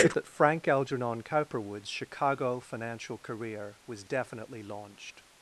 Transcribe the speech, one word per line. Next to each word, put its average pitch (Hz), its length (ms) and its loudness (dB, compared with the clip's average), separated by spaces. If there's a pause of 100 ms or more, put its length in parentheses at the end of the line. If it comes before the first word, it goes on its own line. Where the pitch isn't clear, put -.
It - 120 6
that - 140 0
Frank 160 440 4
Algernon 123 520 2
Cowperwood's 107 680 -2
Chicago 131 720 0
financial 117 560 -8
career 107 580 -8 (120)
was 104 180 -10
definitely 117 580 -6
launched. 104 600 -12 (180)